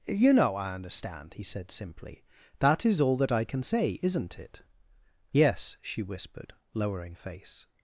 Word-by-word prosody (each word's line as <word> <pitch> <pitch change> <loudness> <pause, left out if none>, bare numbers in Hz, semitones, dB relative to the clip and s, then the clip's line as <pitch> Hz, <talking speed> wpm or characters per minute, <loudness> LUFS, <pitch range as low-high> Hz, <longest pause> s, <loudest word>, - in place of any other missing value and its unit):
"You 255 +7 +5
know 230 - +5
I 95 -1 -5
understand," 90 -3 -8
he 105 - -11
said 95 -1 -4
simply. 90 -6 -7 0.4
"That 145 +10 +4
is 210 -9 +4
all 130 -2 +4
that 135 0 +1
I 115 -1 +2
can 130 +1 -5
say, 230 - +1
isn't 180 - -1
it?" - - -17 0.7
"Yes," - - +4
she - - -5
whispered, 95 -2 -9 0.2
lowering 95 -6 -4
face. 90 +1 -11
105 Hz, 160 wpm, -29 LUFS, 95-145 Hz, 0.7 s, You